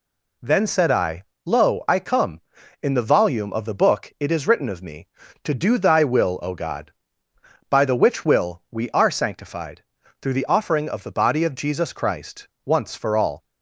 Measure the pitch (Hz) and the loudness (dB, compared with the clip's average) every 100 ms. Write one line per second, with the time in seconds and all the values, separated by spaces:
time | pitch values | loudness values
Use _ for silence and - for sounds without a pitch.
0 | _ _ _ _ 117 160 214 - 165 113 | _ _ _ _ 0 0 2 0 2 2
1 | 85 85 - _ - 233 175 98 - 185 | 0 -4 -14 _ -2 2 2 2 0 -2
2 | - 254 123 80 _ _ - _ 143 135 | 0 -2 -2 -6 _ _ -20 _ -2 -2
3 | 110 156 214 120 101 110 107 101 175 107 | 4 4 4 0 -4 -4 -6 2 2 2
4 | - _ 143 160 143 226 127 87 90 76 | -4 _ -2 -2 0 0 0 -6 -10 -14
5 | - _ - _ - 127 196 240 175 160 | -18 _ -20 _ -6 -2 0 2 4 4
6 | 143 120 95 92 92 85 80 73 76 _ | 4 2 2 -2 -6 -6 -6 -8 -12 _
7 | _ _ _ _ _ _ _ 139 139 123 | _ _ _ _ _ _ _ 2 2 4
8 | - - 160 123 87 87 _ 113 117 151 | 2 2 2 2 2 -8 _ -8 -2 2
9 | 208 - 117 95 98 87 80 73 _ _ | 0 0 -6 -6 -12 -10 -10 -14 _ _
10 | _ _ 135 131 135 185 - 156 151 98 | _ _ -4 -2 0 0 2 -2 -2 -8
11 | - 104 113 143 165 131 143 143 170 - | -6 0 0 2 -2 -2 -4 -4 -4 -2
12 | 110 82 - - - _ - 156 104 - | -4 -4 -10 -20 -20 _ -2 -2 -2 -6
13 | 113 107 92 73 _ _ | -2 0 0 -4 _ _